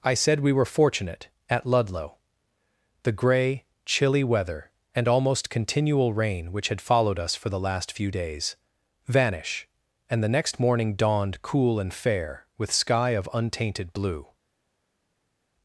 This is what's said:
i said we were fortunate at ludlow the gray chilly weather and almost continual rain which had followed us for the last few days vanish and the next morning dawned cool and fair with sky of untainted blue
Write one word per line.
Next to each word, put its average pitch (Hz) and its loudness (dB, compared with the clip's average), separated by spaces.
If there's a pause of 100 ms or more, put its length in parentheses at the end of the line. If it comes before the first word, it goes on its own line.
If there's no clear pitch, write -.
i 131 2
said 151 2
we 143 2
were 131 4
fortunate - 0 (200)
at 120 0
ludlow 101 0 (840)
the 123 2
gray 127 0 (200)
chilly 139 2
weather 95 -2 (240)
and 120 0
almost 131 2
continual 135 0
rain 98 -2
which 101 -4
had 101 -4
followed 110 2
us 85 -4
for - -6
the 95 -4
last 95 -4
few 101 -4
days 85 -6 (500)
vanish 123 0 (420)
and 113 2
the 107 2
next 135 0
morning 117 2
dawned 101 0
cool 120 2
and 95 -4
fair 85 -2 (120)
with 107 -4
sky 123 0
of 101 -2
untainted 110 -4
blue 90 -4 (1400)